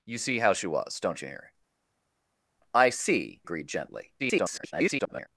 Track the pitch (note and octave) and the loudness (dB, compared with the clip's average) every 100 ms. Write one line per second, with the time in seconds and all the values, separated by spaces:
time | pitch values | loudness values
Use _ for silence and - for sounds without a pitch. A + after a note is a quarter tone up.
0 | - A#2 - A#2+ A2+ F#2 F2+ C#2+ - - | -10 -6 -2 4 4 4 0 -2 -2 -4
1 | F#2+ D#2+ C#2 C2+ - _ _ _ _ _ | -2 -2 -8 -12 -16 _ _ _ _ _
2 | _ _ _ _ _ _ _ A#2+ B2+ - | _ _ _ _ _ _ _ 6 6 4
3 | - C3 A#1 - - E2 D2 F2+ C#2 - | 0 0 0 -12 -8 -8 -4 -6 -6 -12
4 | - _ C3 F#3+ F2+ - - - E3 C#3 | -14 _ 0 0 0 -4 -8 -2 0 0
5 | - - - | -4 -6 -12